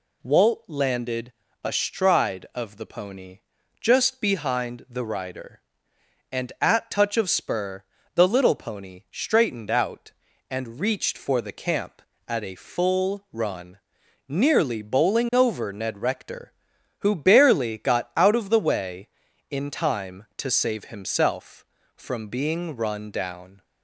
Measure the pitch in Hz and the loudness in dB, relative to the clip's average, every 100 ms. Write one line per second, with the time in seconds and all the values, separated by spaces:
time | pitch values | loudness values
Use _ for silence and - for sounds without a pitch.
0 | _ _ 127 151 214 220 - 143 135 123 | _ _ 2 4 6 2 -8 -2 0 0
1 | 120 117 120 _ _ _ - - - - | -2 -4 -6 _ _ _ -6 -4 -6 0
2 | 190 165 113 92 - 123 110 104 107 - | 4 4 2 -4 -10 -8 -10 -10 -12 -8
3 | 101 98 92 92 _ _ _ _ - 254 | -10 -10 -14 -18 _ _ _ _ 4 4
4 | - _ 202 185 139 123 120 120 127 120 | 4 _ -2 0 0 -2 -4 -8 -8 -6
5 | 113 101 92 90 - 107 _ _ _ _ | -4 -4 -6 -10 -16 -18 _ _ _ _
6 | _ _ _ 131 127 - 156 226 - - | _ _ _ -6 -6 0 2 2 0 0
7 | 202 233 190 - - 113 101 95 _ _ | 2 2 -2 -4 -2 -4 -4 -10 _ _
8 | _ - 185 240 247 143 - 104 95 92 | _ 4 6 6 2 2 -4 -10 -12 -16
9 | _ - - 220 226 123 104 120 95 92 | _ -12 0 2 2 -2 -2 0 0 -6
10 | - _ _ _ _ 131 123 120 208 208 | -18 _ _ _ _ -8 -8 -4 -2 -2
11 | - - - 127 104 - - 151 92 _ | -4 -6 -2 0 -2 -6 -2 -2 -4 _
12 | _ _ - 117 101 92 - - 180 185 | _ _ -6 -6 -6 -10 -10 -2 0 0
13 | 185 196 _ 113 107 90 87 98 _ _ | -2 -4 _ -6 -4 -4 -12 -20 _ _
14 | _ _ - 156 277 277 139 113 107 131 | _ _ -6 0 4 4 2 -4 0 2
15 | 170 226 240 247 254 147 104 101 113 101 | 4 2 2 2 2 0 -6 -4 -6 -2
16 | 120 135 - - - _ _ _ _ _ | -4 -4 -8 -12 -12 _ _ _ _ _
17 | 202 185 175 226 285 180 117 110 - 120 | 0 2 6 8 8 6 0 -2 0 0
18 | - - 190 226 196 220 160 117 95 90 | 0 4 4 4 2 2 2 0 -2 -8
19 | 104 _ _ _ _ 143 143 - 160 110 | -14 _ _ _ _ -6 -4 -2 0 0
20 | 95 92 107 - 135 - 120 110 - 107 | -6 -12 -16 -10 -4 -2 -2 -4 -8 -10
21 | 95 - 147 95 - - _ _ _ _ | -6 0 0 0 -12 -20 _ _ _ _
22 | - 120 107 123 147 165 175 123 107 104 | -8 -8 -6 -4 -2 -4 -6 -4 -4 -4
23 | 107 101 90 90 92 101 _ _ | -6 -4 -4 -8 -16 -20 _ _